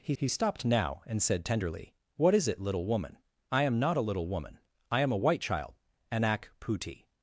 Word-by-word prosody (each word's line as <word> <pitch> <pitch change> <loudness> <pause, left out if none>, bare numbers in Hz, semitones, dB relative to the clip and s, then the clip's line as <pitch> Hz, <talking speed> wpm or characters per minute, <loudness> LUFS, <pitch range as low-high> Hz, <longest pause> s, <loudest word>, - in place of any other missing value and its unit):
He 145 - -1
he 135 0 -1
stopped 205 - 0
now 120 -2 +1
and 110 -2 -3
said 85 -2 +3
tenderly 95 -8 -3 0.2
"What 175 +6 +6
is 210 -3 +5
it, - - -1
little 95 -3 -2
woman?" 110 - -2 0.3
"I 130 +2 +4
am 120 -5 +2
not 170 +6 +2
a - - +3
little 95 -6 -2
woman. 90 -7 -6 0.3
I 125 +4 +4
am 140 -3 +2
a 100 - +1
white - - +3
child. - - -3 0.4
Anak 110 -2 0
Putih. - - -6
115 Hz, 210 wpm, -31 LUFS, 95-135 Hz, 0.4 s, What